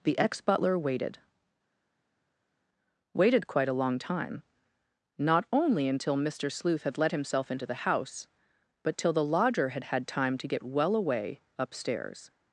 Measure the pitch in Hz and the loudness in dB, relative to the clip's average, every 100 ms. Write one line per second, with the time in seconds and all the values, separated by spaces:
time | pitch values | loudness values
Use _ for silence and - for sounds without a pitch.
0 | - - 214 - - 196 185 180 147 127 | 0 2 0 2 0 2 2 2 0 -2
1 | - - _ _ _ _ _ _ _ _ | -4 -8 _ _ _ _ _ _ _ _
2 | _ _ _ _ _ _ _ _ _ _ | _ _ _ _ _ _ _ _ _ _
3 | _ - 202 208 - 143 135 131 131 127 | _ 2 4 4 2 0 0 0 0 -2
4 | - 180 - 139 _ _ _ _ _ _ | -2 -4 -4 -8 _ _ _ _ _ _
5 | _ - 147 165 - 269 339 185 135 135 | _ -2 2 2 4 2 4 2 2 0
6 | - 139 151 - 143 - 175 160 143 135 | 0 0 -2 -2 -6 -2 0 0 -2 0
7 | 156 160 139 135 139 131 123 123 190 143 | 0 0 -2 -2 -2 -6 -6 -4 0 0
8 | - - - _ _ _ _ _ 160 - | -2 -12 -18 _ _ _ _ _ -4 0
9 | 170 160 147 165 240 226 131 127 - 131 | 0 2 2 2 2 2 -2 -4 -4 -4
10 | 127 - 131 131 135 127 123 139 156 220 | -2 -2 0 -2 -4 -6 -2 0 2 2
11 | 175 120 104 135 _ - 131 - - 107 | 0 -2 -2 -10 _ -6 -6 -4 -4 -4
12 | 50 - - _ _ | -6 -12 -20 _ _